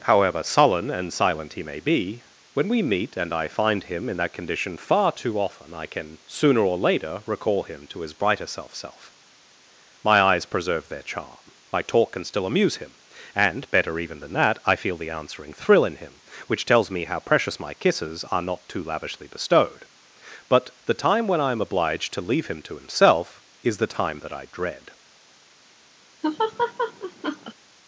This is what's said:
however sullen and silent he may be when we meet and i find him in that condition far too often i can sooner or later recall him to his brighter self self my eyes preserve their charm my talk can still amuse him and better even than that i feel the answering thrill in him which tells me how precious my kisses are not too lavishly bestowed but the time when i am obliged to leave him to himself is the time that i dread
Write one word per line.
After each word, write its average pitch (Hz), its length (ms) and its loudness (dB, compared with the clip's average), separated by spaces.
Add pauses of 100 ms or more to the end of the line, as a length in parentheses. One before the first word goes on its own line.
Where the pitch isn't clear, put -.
however 95 380 4
sullen 110 480 4
and 92 240 -4
silent 80 400 0
he 90 100 -10
may 76 160 -10
be 117 440 -2 (300)
when 151 140 0
we 233 140 0
meet 104 340 0
and 87 180 -4
i 80 140 -2
find 107 360 0
him 90 260 -6
in 92 80 -4
that 87 160 -2
condition 85 440 -6
far 185 340 2
too 107 280 -6
often 85 340 -6
i 80 120 -8
can 78 400 -10
sooner 131 360 4
or 92 160 2
later 104 480 -2
recall 101 380 0
him 73 240 -12
to - 140 -12
his 78 140 -8
brighter 101 320 0
self - 260 -14
self - 400 -16 (880)
my 107 160 8
eyes 95 260 4
preserve 85 440 -2
their 71 140 -10
charm - 340 -12 (340)
my 90 120 -2
talk - 300 2
can 92 100 -8
still 92 240 -4
amuse 165 300 0
him - 180 -16 (400)
and 101 340 2
better 85 300 2
even 78 200 -8
than 73 140 -14
that 113 320 2
i 95 100 6
feel 90 220 -4
the 80 140 -8
answering 78 420 -10
thrill 190 320 6
in 80 120 -4
him - 240 -18 (260)
which - 180 -2
tells 117 240 6
me 90 160 -4
how 85 140 -6
precious - 400 0
my 73 160 -10
kisses 82 560 -2
are 92 100 0
not 90 260 -6
too 95 160 -8
lavishly 76 440 -8
bestowed - 580 0 (640)
but 127 220 4 (140)
the - 100 2
time 214 320 0
when 175 140 0
i 139 100 0
am 113 100 -2
obliged 85 520 -2
to 101 80 -6
leave 117 260 -2
him 80 160 -8
to 78 140 -12
himself 87 680 2 (180)
is 110 160 0
the 107 100 0
time 78 340 -4
that 73 120 -10
i 67 180 -12
dread 78 420 -6 (3000)